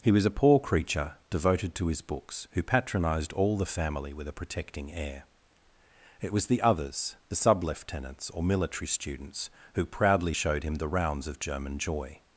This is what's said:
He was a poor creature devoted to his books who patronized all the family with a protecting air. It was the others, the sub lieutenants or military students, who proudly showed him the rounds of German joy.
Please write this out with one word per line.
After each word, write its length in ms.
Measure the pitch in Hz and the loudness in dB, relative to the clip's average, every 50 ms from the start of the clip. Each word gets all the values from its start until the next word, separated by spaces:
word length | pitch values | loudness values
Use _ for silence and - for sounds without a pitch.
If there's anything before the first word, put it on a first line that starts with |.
| - | 6
He 80 | 117 | 6
was 140 | 101 104 98 | 6 6 6
a 60 | 104 | 4
poor 280 | 101 - 139 143 143 135 | 2 6 6 8 8 6
creature 580 | 139 - 98 82 76 - - 80 73 78 - - _ _ | 6 2 0 0 2 0 -2 -2 -2 -4 -8 -16 _ _
devoted 460 | - 82 78 92 92 90 - 87 - | -4 2 4 4 4 4 0 -4 -4
to 100 | - 90 | -2 0
his 160 | 82 80 - | 0 0 -2
books 460 | - - 78 65 - - - - - - - | -4 -6 -8 -8 -8 -12 -14 -14 -14 -4 -4
who 100 | 92 85 | -4 0
patronized 720 | - 123 127 123 - - 98 85 82 80 80 76 - - | 2 2 2 2 2 -2 0 2 2 0 0 -2 -4 0
all 220 | 95 95 104 107 | 0 2 2 2
the 120 | 98 95 | 0 -2
family 460 | - - 90 80 78 73 71 69 71 71 | -2 -2 -2 -2 -2 -2 -4 -6 -8 -10
with 140 | 73 73 | -8 -10
a 60 | 73 - | -10 -8
protecting 580 | - - - - 87 82 - - - 71 71 | -10 -10 -8 -6 -8 -8 -8 -10 -12 -10 -8
air. 340 | 76 85 76 71 67 69 - _ _ _ _ _ _ _ _ _ _ _ _ _ _ _ - - - _ | -8 -6 -6 -6 -8 -12 -16 _ _ _ _ _ _ _ _ _ _ _ _ _ _ _ -20 -20 -12 _
It 140 | - 90 101 | -8 -2 -2
was 140 | 104 - | -2 2
the 140 | - 123 120 | 2 2 4
others, 560 | - 117 101 78 71 69 - - - - - - _ _ | 4 4 4 4 -2 -6 -6 -8 -10 -10 -10 -14 _ _
the 60 | 98 | -8
sub 280 | - - 117 107 90 | 2 4 4 4 6
lieutenants 680 | 87 80 73 - - - - 73 65 65 69 - - - | 2 -4 -4 -6 -8 -10 -8 -8 -8 -10 -12 -12 -14 -10
or 120 | - 82 | -6 -2
military 460 | 85 90 98 95 90 78 - - - 73 | 2 2 2 2 2 -2 -4 -8 -4 -4
students, 600 | - - - 78 69 67 69 71 - - - - - - - - _ | -4 -4 -4 -8 -8 -10 -12 -14 -12 -12 -14 -14 -14 -20 -20 -6 _
who 100 | 101 85 | -4 -4
proudly 480 | - - - 104 98 98 92 85 85 | -4 0 2 4 4 4 4 2 0
showed 320 | 78 - - 80 76 73 | -2 0 0 0 0 0
him 140 | 76 78 78 | -2 -4 -4
the 120 | 73 80 | -2 -2
rounds 380 | 73 85 92 87 78 73 71 67 | -2 -2 0 0 0 -2 -4 -6
of 140 | - 71 - | -8 -8 -8
German 400 | - 78 71 69 69 69 71 71 | -8 -6 -6 -6 -6 -6 -6 -6
joy. 420 | - 87 80 76 67 67 71 - _ _ _ | -4 -4 -4 -4 -6 -8 -14 -20 _ _ _